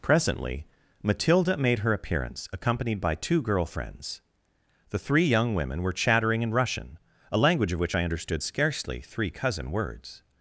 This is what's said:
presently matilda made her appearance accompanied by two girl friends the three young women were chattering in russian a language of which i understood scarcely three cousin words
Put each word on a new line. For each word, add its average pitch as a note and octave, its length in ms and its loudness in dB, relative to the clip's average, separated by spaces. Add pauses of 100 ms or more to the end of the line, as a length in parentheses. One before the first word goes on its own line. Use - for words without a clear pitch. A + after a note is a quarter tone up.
presently C#2+ 640 0 (380)
matilda E3 540 4
made B2 220 2
her A2 140 2
appearance C#2 600 -4
accompanied A2+ 480 -2
by E2 140 0
two E3 260 0
girl G2+ 240 2
friends - 560 -10 (680)
the G2 100 -2
three D3+ 260 2
young A#2 300 4
women D2 260 -2
were F2+ 120 -2
chattering A2+ 480 2
in A2+ 100 -2
russian A2 460 -2 (340)
a - 60 2
language B2 360 4
of E2+ 60 -2
which E2+ 180 0
i F2 100 2
understood E2 380 -2
scarcely C3+ 600 -4
three G2 300 -4
cousin E2 400 -4
words D#2+ 520 -6 (180)